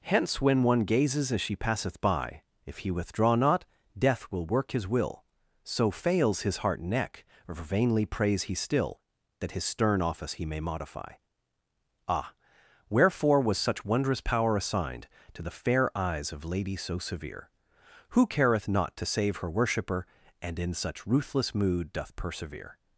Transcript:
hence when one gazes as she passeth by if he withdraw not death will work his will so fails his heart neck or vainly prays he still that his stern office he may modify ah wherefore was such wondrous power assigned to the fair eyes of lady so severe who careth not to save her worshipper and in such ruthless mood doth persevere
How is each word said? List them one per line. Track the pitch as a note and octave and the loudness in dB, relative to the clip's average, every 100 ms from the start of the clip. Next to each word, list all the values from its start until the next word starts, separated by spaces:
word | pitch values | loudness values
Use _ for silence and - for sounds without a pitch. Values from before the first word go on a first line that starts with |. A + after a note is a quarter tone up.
hence | - G3+ F#3+ - | 2 0 0 2
when | C3+ C3 | 4 4
one | B2 A#2+ | 4 4
gazes | G#2 A2+ C#3+ C#3 C3 | 4 2 2 0 -2
as | A2+ | -2
she | - | -2
passeth | G#2 A2+ A2 F#2+ - | -2 -2 -2 -4 0
by | G#2 E2 A#1+ - _ _ | 0 0 -4 -12 _ _
if | - - | -16 -8
he | F#2+ | -4
withdraw | F2 E2+ - A2+ | -4 -4 2 4
not | A#2 C#3 F3 - _ _ G2 | 4 4 2 -4 _ _ 0
death | C3 A#2+ - | 0 0 -4
will | F#2 | -6
work | E2 A#2+ - | 0 -2 0
his | B2+ F#2 | -4 0
will | B2 E2+ - _ _ _ _ | 0 0 -6 _ _ _ _
so | - - A2+ | -10 2 2
fails | - E3+ F#3 B2 F#2+ | 2 0 2 2 2
his | G#2 - | -2 -2
heart | G#2 - | -2 -2
neck | E2+ A#2+ G#2 - _ - - | -2 -2 -4 -10 _ -20 -12
or | |
vainly | D#2+ D#2+ G2 A#2+ A2 | -10 -2 0 2 2
prays | G#2+ - G#2 G2 | 0 0 2 2
he | - | -2
still | F2+ - C#3+ C#2+ - _ _ _ _ | -6 -2 -2 -2 -6 _ _ _ _
that | F#2 | -6
his | F2+ | -4
stern | - - A2 G2+ | -6 0 2 4
office | E2+ E2 D#2 | 0 -2 -10
he | - | -8
may | D#2+ D#2 | -6 -4
modify | E2 D#2+ D#2+ - - - _ _ _ _ _ _ _ _ - | -4 -6 -8 -10 -12 -18 _ _ _ _ _ _ _ _ -4
ah | E2 - _ _ _ _ _ _ | -2 -4 _ _ _ _ _ _
wherefore | G#2+ F#3 - D3 C#3+ | 4 4 4 4 4
was | A#2 G2 | 4 0
such | - A2+ | 0 -2
wondrous | G2 A#2 C3+ B2+ | 0 0 0 -2
power | - A#2 A2+ G#2 | 0 0 2 0
assigned | - G#2 D2+ B1 - _ - | 0 -2 -2 -6 -14 _ -20
to | - | -10
the | E2 | -10
fair | - - B2+ C3 - | -4 0 2 0 0
eyes | F#2 D#2 D2 | -2 -2 -6
of | D2+ | -8
lady | D#2+ F#2 F#2+ F#2 | -4 -4 -4 -6
so | - F2 | -6 -6
severe | - E2+ D2+ G1+ - _ _ _ _ - _ | -4 -8 -8 -12 -16 _ _ _ _ -20 _
who | A#3+ B3 | 4 4
careth | - B2+ A2 - | 4 4 4 2
not | G2 E2 - | 0 0 -4
to | |
save | - - G#2 F#2 | -4 0 0 -2
her | F2 | -4
worshipper | F2 A#2+ - - F#2 - _ _ _ | 0 0 0 -2 -4 -4 _ _ _
and | F2 E2 | -8 -2
in | F2 | -2
such | E2+ F2 - | -2 -6 -6
ruthless | - B2+ - C#3 - | 0 0 2 -2 -2
mood | G#2 G2 F2 D#2+ | 0 2 2 -2
doth | - D2 - | -6 -8 -6
persevere | F2 - D#2+ - - - _ | -6 -6 -10 -12 -14 -20 _